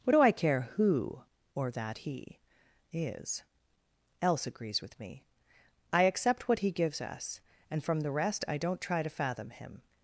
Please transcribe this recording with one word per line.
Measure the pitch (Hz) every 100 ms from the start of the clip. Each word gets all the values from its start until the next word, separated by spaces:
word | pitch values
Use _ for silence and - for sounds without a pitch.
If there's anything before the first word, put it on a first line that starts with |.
What | -
do | 311
I | 269
care | - 160 131 123 -
who | 208 143 65 76 _ _ _ -
or | 131
that | 120 110 110
he | 156 131 - - _ _ _ _ _
is! | 165 151 - - - _ _ _ _ _ _ _ _
Else | 180 151 127
agrees | - 110 104
with | - -
me. | 101 135 _ _ _ _ _ _ _
I | 170
accept | 185 - 247 247 -
what | 233
he | 196
gives | 175 160 -
us | 120 - - - _ _ _
and | 156
from | 156 156
the | 147
rest | 143 185 208 -
I | 147
don't | 165 180
try | - 175
to | 156
fathom | - 139 120 107
him." | - - - _ _